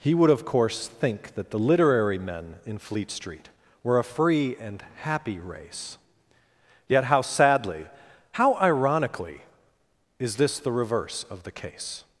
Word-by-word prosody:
He 150 +3 +2
would, 165 -2 +7
of 140 - +1
course, 115 -2 0
think 115 -1 -5
that 100 - -9
the 110 - -3
literary 125 - +4
men 85 -3 -10
in 110 -2 -9
Fleet 105 -1 -7
Street - - -11 0.3
were 125 +1 +3
a - - 0
free 150 0 +1
and 105 -3 -13 0.2
happy 155 -9 -4
race; 85 -2 -12 0.9
yet 130 0 +4
how 135 +1 +4
sadly, 130 - +3 0.5
how 260 +3 +4
ironically, 155 -5 +1 0.8
is 120 -4 -4
this 145 0 +2
the 140 -3 -4
reverse 120 -1 -3
of 95 -4 -15
the - - -13
case! - - -10
125 Hz, 150 wpm, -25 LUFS, 105-145 Hz, 0.9 s, would